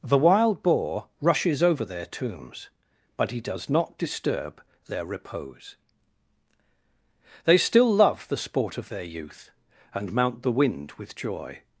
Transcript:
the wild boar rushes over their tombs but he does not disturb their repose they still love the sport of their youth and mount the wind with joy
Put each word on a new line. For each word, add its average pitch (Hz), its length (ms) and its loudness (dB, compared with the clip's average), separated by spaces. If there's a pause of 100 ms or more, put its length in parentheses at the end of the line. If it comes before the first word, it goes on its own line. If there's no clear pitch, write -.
the 139 140 2
wild 190 460 4
boar 101 460 0 (120)
rushes 156 400 2
over 156 240 2
their 87 200 -8
tombs 87 640 -10 (480)
but - 140 0
he 123 80 -6
does 113 300 -8
not 156 280 0
disturb 87 640 -4 (260)
their 90 180 -6
repose 82 720 -10 (1700)
they 170 120 8
still 233 360 4
love 196 340 4
the 135 100 -2
sport - 400 -4
of 110 120 -10
their 98 140 -6
youth 82 480 -12 (420)
and 98 180 -4
mount 123 300 0
the 131 100 0
wind 110 420 0
with - 220 -14
joy 78 460 -8 (200)